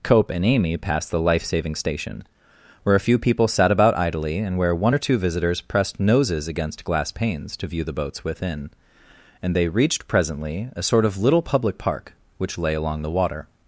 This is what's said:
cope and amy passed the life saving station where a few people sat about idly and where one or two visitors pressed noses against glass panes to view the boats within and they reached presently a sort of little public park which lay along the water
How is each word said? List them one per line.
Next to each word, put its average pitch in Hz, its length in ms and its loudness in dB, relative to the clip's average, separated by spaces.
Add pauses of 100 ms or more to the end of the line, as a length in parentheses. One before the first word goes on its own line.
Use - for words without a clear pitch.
cope 110 280 4
and 90 120 -2
amy 98 340 2
passed 80 340 -4
the 85 80 0
life 82 240 2
saving 80 320 -4
station - 480 -6 (600)
where 101 120 4
a 98 100 2
few 120 140 4
people 117 280 2
sat 92 240 4
about 104 240 4
idly 80 440 -2
and 95 180 -2
where 87 160 2
one 101 220 2
or 143 60 0
two 127 200 0
visitors 87 420 0
pressed - 380 -2
noses 101 480 2
against 78 380 -6
glass 78 260 -2
panes 85 460 -6
to 92 100 -8
view 82 180 -4
the 76 80 -6
boats 71 300 -6
within 80 480 -6 (720)
and 90 140 0
they 87 100 4
reached 113 400 0
presently 80 720 -2
a 87 80 -6
sort 113 200 4
of 98 140 -2
little 147 240 2
public 123 360 -2
park - 360 -6 (220)
which - 200 -4
lay 80 180 0
along 78 280 -2
the 78 80 -4
water 85 380 -2 (200)